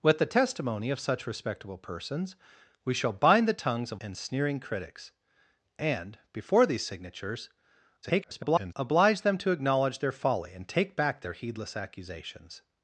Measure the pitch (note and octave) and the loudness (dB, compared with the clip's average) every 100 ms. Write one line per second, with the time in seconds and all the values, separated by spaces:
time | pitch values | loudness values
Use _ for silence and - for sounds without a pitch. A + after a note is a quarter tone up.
0 | D#3 D#3 D3+ A#3 B3+ - C3 G#2+ A#2 C#3 | 6 6 4 4 2 0 -2 -2 -2 -2
1 | - B2+ - - A#2 G2+ G2 F#2 - E2+ | -2 -2 -4 -6 -6 -6 -10 -12 -8 -10
2 | - D3 F#3 - - - _ _ - B2+ | -6 -6 -6 -8 -20 -20 _ _ -4 0
3 | A#2+ G2+ D3+ G#3+ A3 - C#3 A#2 A#2+ G#2 | 0 4 6 8 6 0 -2 -2 -4 -6
4 | G#2+ F#2+ - C3 D3 C#3+ - G2+ F2 - | -8 -10 -4 -2 0 -2 -4 -6 -6 -14
5 | - _ _ _ _ _ _ - D#3 A2 | -20 _ _ _ _ _ _ -4 -2 -2
6 | F#2 - _ A2+ - G#3 A#3+ A#2 - F#2 | -6 -14 _ -14 2 4 6 2 -4 -10
7 | F2+ - G2 A#2 - _ _ _ _ _ | -12 -10 -8 -8 -12 _ _ _ _ _
8 | - G2 - - - E3 F#2 - B2 D#3 | -2 -2 -2 -8 0 0 0 -6 2 6
9 | G3+ G3+ G3+ F#3+ F#3+ E3+ C3+ C3+ C3+ B2 | 6 4 0 0 0 0 2 2 2 0
10 | C#3 - C3+ G#2+ D#2 F#2 F#2 E3+ F#3+ - | -4 0 0 0 -4 -12 -2 0 0 0
11 | D3 - F2+ E2+ A#2 A2 G#2 G#2+ G2 - | -2 -2 -10 -8 -8 -6 -8 -8 -8 -10
12 | F2+ D#2+ - - E2+ - _ _ | -12 -12 -12 -16 -20 -20 _ _